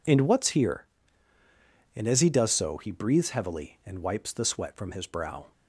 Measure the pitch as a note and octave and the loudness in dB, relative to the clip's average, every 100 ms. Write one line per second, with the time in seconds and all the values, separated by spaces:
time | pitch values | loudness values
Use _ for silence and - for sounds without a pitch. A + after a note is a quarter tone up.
0 | - C3+ C#3 A3+ - D#3 A2 B1 _ _ | 4 4 6 2 2 2 0 -2 _ _
1 | _ _ _ _ _ _ _ _ _ - | _ _ _ _ _ _ _ _ _ -6
2 | A2 B2+ E3+ C3+ A2+ - E2 D2+ G#2+ F2 | 0 4 4 4 2 0 -2 -4 -10 -6
3 | G#2 D#3 E3 B2+ F#2+ E2 C#2+ _ - F#2 | 2 2 2 -4 -4 -8 -10 _ -14 -6
4 | F2 G#2+ - - A#2 - E2 - F#2 F#2+ | -4 -4 -6 -4 -4 -4 -8 -8 -10 -10
5 | F2 E2+ D#2 D2 C#2+ _ | -8 -6 -6 -10 -16 _